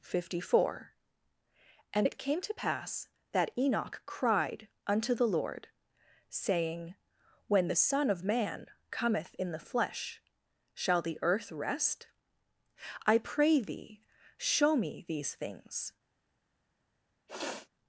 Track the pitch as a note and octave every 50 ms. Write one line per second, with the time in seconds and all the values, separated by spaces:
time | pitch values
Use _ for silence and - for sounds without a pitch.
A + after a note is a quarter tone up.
0 | - - - F3+ E3+ - - F3 F3 - - G#3+ E3+ - - - - - _ _
1 | _ _ _ _ _ _ _ _ _ _ _ _ _ - - _ _ _ - G#3
2 | G#3 G#3 - - - C4+ D4 F4+ F#4 - G#4+ - - F3+ C#3+ B2+ - - - -
3 | - _ _ _ _ _ - F#3+ E3+ - _ A#3 C4 C#4+ A#3 E3+ C3 - - -
4 | _ - - - C4+ A#3+ G#3+ F3+ D3+ - - - - _ _ _ _ - G#3 G#3+
5 | A3 - B3 A3+ A#3+ A3+ F#3 D#3 A2+ D#2 - - - - _ _ _ _ _ _
6 | _ _ _ _ _ _ - - - - F#3 E3+ E3 D#3+ E3 E3+ E3+ E3 F#3 _
7 | _ _ _ _ _ _ _ _ _ - G#3 G3 F3+ E3+ - - - - C4+ C#4+
8 | D4 B3 G3 F3 E3+ F#3+ A3 B3 G#3+ F3 - - - - - _ _ _ - -
9 | A#3+ A#3 G#3+ D#3+ D#3 - - - F#3 F3+ E3 D#3 - - - A#3+ G3+ - - -
10 | - - - - _ _ _ _ _ _ _ _ _ _ _ - - - F3+ F3
11 | - E3+ D#3+ - - E3+ F#3 A3 - - E3+ D3+ A2+ A#2+ - G#3+ - - - _
12 | - - _ _ _ _ _ _ _ _ _ _ _ _ _ - - - - -
13 | - - A3 A3+ A3+ - - - D4 D#4 D#4+ C#4 G#3 - - - - - G#3+ _
14 | _ _ _ _ - - _ _ - - - - D4 D4+ D#4 C4 F#3 D3+ - F3
15 | F3 - E3 D3 C#3 - - _ D3 G#2 F#2+ - _ - - - - - _ _
16 | _ _ _ _ _ _ _ _ _ _ _ _ _ _ _ _ _ _ _ _
17 | _ _ _ _ _ _ - - - - - - - _ _ _ _